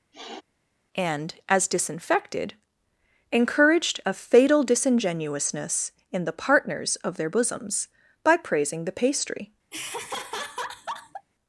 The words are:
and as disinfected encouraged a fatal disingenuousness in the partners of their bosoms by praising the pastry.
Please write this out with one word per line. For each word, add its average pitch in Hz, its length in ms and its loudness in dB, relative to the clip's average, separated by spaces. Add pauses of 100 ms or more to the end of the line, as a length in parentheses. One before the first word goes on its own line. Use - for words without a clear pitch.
(960)
and 160 400 -4 (120)
as 190 200 4
disinfected 185 880 -2 (760)
encouraged 294 760 4
a 196 80 0
fatal 285 500 6
disingenuousness 170 1300 0 (180)
in 180 140 -2
the 160 80 -2
partners - 640 0
of 180 200 -6
their 160 120 -2
bosoms - 600 -2 (360)
by 320 120 6
praising 165 500 -2
the 185 60 -4
pastry. - 600 -2 (2000)